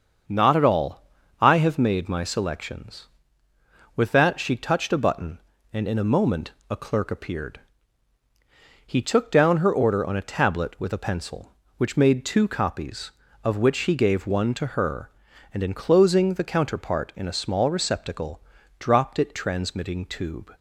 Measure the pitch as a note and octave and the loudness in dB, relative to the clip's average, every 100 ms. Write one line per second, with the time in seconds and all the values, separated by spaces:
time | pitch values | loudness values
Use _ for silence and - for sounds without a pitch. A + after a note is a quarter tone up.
0 | _ _ _ G#2 A2+ D#3 C#3+ F2 C#2+ - | _ _ _ 2 4 6 4 4 -2 -8
1 | _ _ _ _ A#2+ E3 D#3+ D#3 A#2 F#2+ | _ _ _ _ 4 6 2 2 0 0
2 | F#2 F2 F2 - F#2 D2+ - - A2 - | -2 -4 -4 -4 -4 -6 -10 -14 -16 -20
3 | - _ _ _ _ _ _ _ _ - | -20 _ _ _ _ _ _ _ _ -2
4 | A2+ C#3 D#3+ - - B2 - E3+ - E3 | 2 4 4 0 -4 -4 -2 -2 0 0
5 | A#2 - E2+ E2+ _ _ _ A2 G#2+ A2 | 0 -2 -8 -12 _ _ _ -6 -2 0
6 | G#2 D3 G3 E2 - _ _ - - A2 | 2 2 2 -2 -6 _ _ -10 -4 -4
7 | G2 - - E2 C#2 - _ _ _ _ | -2 -8 -8 -8 -10 -14 _ _ _ _
8 | _ _ _ _ _ _ _ _ _ C3+ | _ _ _ _ _ _ _ _ _ -4
9 | - A3+ A3+ D#3 D#3+ E3+ F#3+ - A#2 G2 | 0 -2 2 4 4 4 2 2 2 0
10 | D#2+ G2 - - B2+ E2+ E2 - F#2+ G#2 | -2 -4 -6 0 0 0 -6 -6 -6 -4
11 | - F2 - - - _ _ _ B2 - | -4 -6 -6 -14 -16 _ _ _ -2 4
12 | C3+ C3 - G#3+ G#3+ - F#2+ - D2 - | 4 4 0 0 0 0 -2 -4 -10 -12
13 | - _ _ _ A2+ G#2 B2 C#3 - D#3 | -16 _ _ _ -4 2 2 2 -2 2
14 | G#2+ F#2+ - G2+ A2+ A#2+ C#3+ - F2+ C2 | 2 2 0 0 0 -2 -4 -2 -4 -4
15 | - _ _ - - G2+ F#2+ F#2+ - E3+ | -14 _ _ -20 -12 -6 -4 -4 4 6
16 | F#3+ F#3 F#3+ F#3 E3+ E3+ D3+ E2+ - E2 | 6 4 2 -2 -2 0 -2 -4 -4 -4
17 | - - F#2 - - F#2+ C3 F3+ - G2+ | -4 -8 -6 -6 -4 0 0 0 -4 -4
18 | - - D2+ D2+ - _ _ _ - A#2+ | -6 -8 -8 -10 -20 _ _ _ 2 4
19 | C3 - - - G#2 F2+ F2+ F2+ E2+ F2+ | 4 -2 -4 -4 -4 -2 -4 -6 -6 -6
20 | F2+ - F2 C2+ - - | -8 -8 -8 -8 -14 -20